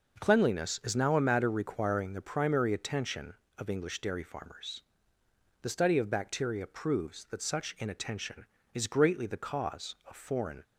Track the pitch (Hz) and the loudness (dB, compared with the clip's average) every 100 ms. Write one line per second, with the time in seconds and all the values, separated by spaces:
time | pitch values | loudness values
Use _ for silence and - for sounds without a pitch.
0 | _ - - 220 160 90 80 - 120 110 | _ -2 6 8 8 2 -2 -4 -2 0
1 | 135 156 131 120 120 107 104 - 104 101 | 4 4 4 4 4 0 -2 -2 0 2
2 | 95 98 - 147 151 143 120 101 - 143 | -2 -8 -4 0 2 4 2 0 -2 -4
3 | 127 - 71 - _ - 101 95 85 - | -2 -6 -10 -16 _ -10 -4 -4 -4 -4
4 | 104 90 85 - - - - - _ _ | -4 -4 -6 -12 -14 -14 -12 -14 _ _
5 | _ _ _ _ _ _ 123 - 180 160 | _ _ _ _ _ _ -8 0 4 4
6 | 107 107 95 - 127 107 90 - 156 127 | 2 -2 -2 -2 -2 -2 -6 -6 0 0
7 | 80 - - - - 156 - - 110 92 | 0 -10 -10 -6 -4 -4 -6 -6 -6 -6
8 | - 104 - - 101 _ _ 120 110 135 | -6 -6 -8 -10 -18 _ _ -4 0 6
9 | 156 180 113 104 - 147 101 - - - | 6 4 -4 -6 -4 -2 -2 -4 -12 -12
10 | - - - 131 95 69 - | -18 -18 -4 -2 -2 -8 -16